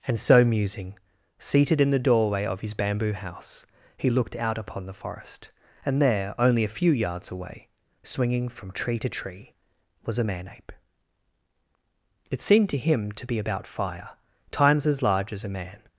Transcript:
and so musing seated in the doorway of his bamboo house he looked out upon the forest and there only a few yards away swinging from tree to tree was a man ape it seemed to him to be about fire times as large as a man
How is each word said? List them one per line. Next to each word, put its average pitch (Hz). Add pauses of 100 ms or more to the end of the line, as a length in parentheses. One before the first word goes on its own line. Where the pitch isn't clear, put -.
and 117
so 123
musing 101 (420)
seated 143
in 139
the 135
doorway 110
of 101
his 104
bamboo 104
house - (320)
he 135
looked 120
out 113
upon 101
the 95
forest - (340)
and 135
there 104
only 120
a 104
few 175
yards 92
away - (360)
swinging 123
from -
tree -
to 123
tree 95 (520)
was 110
a 120
man 92
ape - (1600)
it 127
seemed 208
to 139
him 117
to -
be 117
about 104
fire 90 (400)
times 143
as 143
large 101
as 101
a 98
man 95 (180)